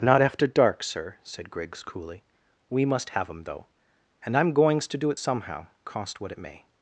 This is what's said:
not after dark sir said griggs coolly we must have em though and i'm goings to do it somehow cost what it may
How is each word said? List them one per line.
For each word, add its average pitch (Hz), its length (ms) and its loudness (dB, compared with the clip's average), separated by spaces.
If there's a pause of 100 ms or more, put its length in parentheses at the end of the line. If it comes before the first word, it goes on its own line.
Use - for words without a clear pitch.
not 131 200 8
after 139 240 2
dark 123 340 4
sir - 400 -10
said - 300 -16
griggs 82 320 -10
coolly 85 400 -12 (480)
we 131 140 2
must 135 260 -2
have 95 180 -2
em 82 140 -14
though 78 240 -12 (580)
and 113 100 -2
i'm 139 160 4
goings 151 360 4
to - 100 -6
do 147 140 0
it - 80 -6
somehow 92 500 -6 (160)
cost - 380 -10
what 95 100 -8
it 90 80 -10
may 76 300 -16 (140)